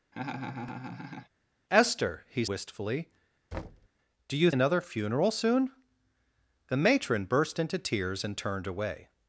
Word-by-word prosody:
"Esther!" - - +4
he 120 - -2
wistfully, 105 - -5 1.2
"do 140 - -3
you 175 +3 +6
another 135 +6 +3
funeral 130 - 0
soon?". 240 +4 +2 1.0
The - - -1
matron 125 - +4
burst 155 - +1
into 165 +3 -1
tears 95 - -2
and 100 -2 -6
turned 100 -2 -5
away. 105 +3 -6
130 Hz, 105 wpm, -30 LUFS, -, 1.2 s, you